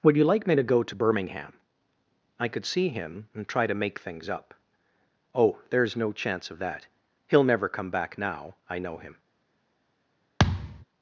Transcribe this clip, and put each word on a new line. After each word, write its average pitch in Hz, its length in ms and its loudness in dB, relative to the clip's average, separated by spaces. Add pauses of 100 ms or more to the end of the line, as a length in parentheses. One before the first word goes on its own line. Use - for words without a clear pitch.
"Would 151 120 8
you 151 80 6
like 202 220 4
me 170 100 4
to 139 80 4
go 120 200 2
to - 120 -8
Birmingham? 98 600 0 (840)
I 117 100 -2
could 113 160 -8
see 180 240 -2
him 98 460 -8
and 107 120 -10
try 117 200 0
to 104 80 0
make 101 240 -4
things 85 300 -12
up." - 260 -10 (800)
"Oh, 113 340 4
there's 123 260 0
no 113 180 -2
chance 95 380 -6
of 82 80 -16
that. 87 280 -8 (400)
He'll 143 180 6
never 104 240 2
come 92 220 -6
back 90 260 -4
now, 87 380 -8 (140)
I 90 100 -6
know 87 180 -8
him." 80 220 -18 (1800)